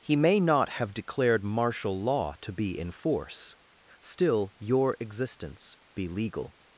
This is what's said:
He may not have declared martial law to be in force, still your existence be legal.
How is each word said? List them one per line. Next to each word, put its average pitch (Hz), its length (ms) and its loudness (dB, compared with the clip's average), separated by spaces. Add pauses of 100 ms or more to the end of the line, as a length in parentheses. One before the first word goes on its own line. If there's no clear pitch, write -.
He 151 140 2
may 165 240 6
not 156 300 4
have 104 260 -4
declared 113 480 2
martial 107 580 0
law 110 400 0
to - 100 -10
be 98 260 -2
in 85 120 -6
force, - 640 -4 (440)
still 113 580 0
your 127 440 2
existence 107 760 -8 (180)
be 95 120 -4
legal. 87 500 -6 (200)